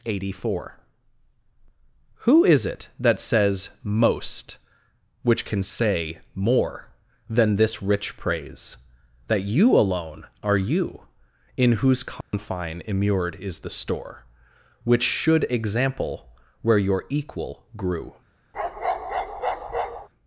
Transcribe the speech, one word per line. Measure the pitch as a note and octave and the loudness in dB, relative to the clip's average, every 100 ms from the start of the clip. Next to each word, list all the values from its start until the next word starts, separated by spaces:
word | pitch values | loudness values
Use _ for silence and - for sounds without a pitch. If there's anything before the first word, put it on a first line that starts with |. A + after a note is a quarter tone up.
Eighty | A#2 G2+ G2 - A#2 | -4 -4 -4 -4 -4
four | F#2 - - _ _ _ _ _ _ _ _ - _ _ _ _ | -4 -6 -18 _ _ _ _ _ _ _ _ -20 _ _ _ _
Who | _ - D#4+ | _ 4 6
is | G3 C#3+ | 8 6
it | G2+ - - - | 4 -6 -14 0
that | A#2+ G#2+ | 2 2
says | - A2+ G2+ F#2+ - - | 2 2 2 0 -4 -8
most, | G#2+ G#2+ A#2 D#2 - - - - _ _ _ _ _ _ | -2 2 2 2 -2 -4 -6 -14 _ _ _ _ _ _
which | A#2+ A2+ | 2 2
can | - G2+ | 0 -2
say | F#2+ - A2+ F2+ D#2+ D#2+ - | 0 0 0 0 -4 -10 -12
more, | F#2+ G2 B2+ E2 - - _ _ _ - | -2 2 2 2 -4 -16 _ _ _ -2
Than | A2 G#2+ G2+ | 2 4 4
this | A2 - | 2 0
rich | G2 G2+ - - | 0 0 -2 -6
praise: | F2+ E2 C#2+ C#2 - - - _ _ _ - | -4 -4 -6 -8 -8 -8 -16 _ _ _ -2
that | G#2+ | -2
you | G2+ A#2 A#3 E3+ | 0 4 6 6
alone | G2 F2+ D#2+ D#2 - _ | 4 0 -6 -14 -20 _
are | G#2 G2+ | 0 2
you, | G2 F3 - - - _ _ _ _ - | 2 0 -2 -8 -20 _ _ _ _ 0
In | B2 | 2
whose | G#2+ C3 C3 | 4 2 2
confine | - - - G2+ - F2+ E2+ E2 - | -2 -12 -6 -6 -4 -6 -6 -8 -4
immured | G2 G2+ G2 F2 F2 | 0 2 2 -2 -6
is | G2 E2+ | -8 -8
the | - | -6
store | - - E2 - - - _ _ _ _ _ A#2 | -4 -2 -4 -6 -16 -20 _ _ _ _ _ 2
Which | A#2+ | 2
should | - - - D#3+ - | 2 0 2 2 2
example | A#2+ A2 A2 C3+ C3+ D#2+ C#2 - - _ _ | -2 -2 -2 -2 -2 -6 -6 -12 -20 _ _
where | A2+ G#2 | 2 4
your | G2 F#2+ - | 4 0 0
equal | D3 C#3+ E2+ D2 - _ A2 | -4 -4 -8 -8 -10 _ -4
grew. | F#2 E2+ C2 - _ _ _ - - - - - - - - - - - - - - - - _ | -2 -2 -6 -16 _ _ _ -8 -8 -6 -4 -4 -6 -6 -8 -6 -6 -6 -6 -6 -6 -10 -18 _